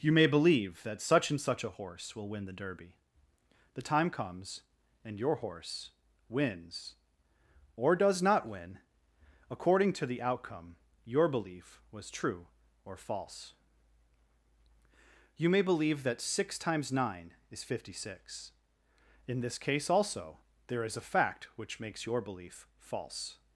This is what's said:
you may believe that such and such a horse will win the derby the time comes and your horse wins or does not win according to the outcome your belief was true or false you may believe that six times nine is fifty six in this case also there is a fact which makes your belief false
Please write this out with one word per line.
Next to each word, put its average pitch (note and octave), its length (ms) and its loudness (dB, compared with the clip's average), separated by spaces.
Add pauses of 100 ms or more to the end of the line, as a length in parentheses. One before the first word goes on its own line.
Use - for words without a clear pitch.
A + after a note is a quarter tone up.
you D3+ 80 6
may D#3+ 140 10
believe D3 560 4
that G#2+ 180 -6
such E3 300 6
and D3 100 0
such B2+ 240 0
a G#2+ 120 -6
horse F2+ 400 -12
will G#2 120 -8
win G#2 180 -6
the F#2+ 80 -10
derby F2+ 420 -10 (800)
the B2+ 80 -8
time D#3 260 2
comes F#2 520 -8 (440)
and G#2+ 140 -8
your C#3 160 0
horse F2+ 560 -10 (360)
wins G2+ 680 -4 (800)
or C#3 200 4
does G3 240 4
not F#3+ 280 4
win F#2+ 320 -10 (720)
according F#3 420 4
to D3 140 -4
the B2 120 -4
outcome G#2 580 -4 (280)
your C#3 220 4
belief G2 640 -6
was G#2 180 -14
true F#2 380 -4 (360)
or F#2+ 140 -12
false - 560 -8 (1800)
you E3+ 140 4
may G3 100 6
believe D#3 400 2
that B2 180 0
six - 380 -2
times D3+ 340 -2
nine G2 440 -2 (160)
is - 120 -12
fifty A2 300 -6
six - 600 -12 (720)
in B2+ 140 -2
this A#2+ 180 -4
case C#3+ 280 -2
also C#3 520 0 (260)
there A#2+ 180 -4
is A2 140 -6
a A2+ 100 -10
fact C3+ 400 0 (100)
which - 220 -10
makes A2 280 -8
your A#2 140 0
belief F2+ 440 -14 (140)
false - 580 -10 (180)